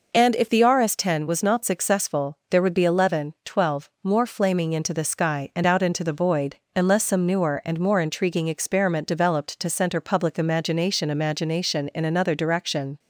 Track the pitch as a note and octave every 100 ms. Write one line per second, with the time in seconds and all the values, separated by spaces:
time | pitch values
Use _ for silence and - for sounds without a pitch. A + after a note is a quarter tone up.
0 | _ A#3 A#3+ - A3+ A3 A#3 C4 A3 -
1 | F#3+ D#3+ D3+ E3+ G3+ A#3 - F3+ - G3
2 | - D3 C#3+ - _ F#3 F#3 F3 F3 F3+
3 | F#3 D#3+ D3 - - - E3+ C#3+ - _
4 | F#3+ G#3 A#3+ - G3 F3+ D#3+ D#3+ D#3 D#3+
5 | D#3 - E3+ D3 C3+ - F3+ F#3 F#3 F3
6 | E3 D3+ F3+ D#3 C#3 - _ - F3+ G#3
7 | - F#3 F3+ F#3+ E3 C#3+ - E3 F#3 G3+
8 | D#3+ - F#3 E3+ D#3+ D#3 - F#3+ F#3+ E3
9 | D3 E3 F3 D#3 - - E3+ - F3+ E3+
10 | - F#3 E3 - D#3+ E3 D#3 E3 F3+ -
11 | D3+ D3 D#3 D3 D#3+ E3 F3+ D3+ C#3+ -
12 | D#3+ F3 F3 D3+ D#3+ E3+ - D3+ C#3 C#3+